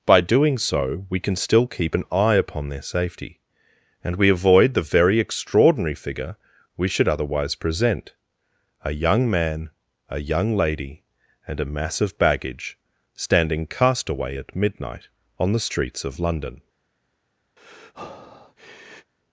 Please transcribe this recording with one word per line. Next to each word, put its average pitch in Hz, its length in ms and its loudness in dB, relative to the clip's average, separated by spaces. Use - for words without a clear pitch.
By 95 160 6
doing 135 360 2
so, 73 520 -4
we 95 100 -4
can 95 160 -2
still 117 320 2
keep - 280 -4
an 90 180 -2
eye 104 260 2
upon 76 320 -2
their 71 140 -8
safety, - 580 -6
and 90 140 -4
we 98 120 4
avoid 95 460 6
the 95 80 2
very 92 360 4
extraordinary 110 760 2
figure 73 440 -8
we 90 120 0
should - 200 0
otherwise 73 460 -2
present, 85 580 -4
a 73 80 -4
young 87 380 2
man, 80 400 -2
a 73 100 -6
young 85 360 -2
lady, 76 480 -4
and 76 120 -6
a 73 60 -2
mass 73 360 -4
of 101 160 -2
baggage, 69 600 -2
standing 80 520 0
castaway 67 720 -2
at 67 200 -12
midnight 92 540 -4
on 92 140 2
the 113 60 0
streets - 440 -4
of 71 160 -8
London. 73 440 -4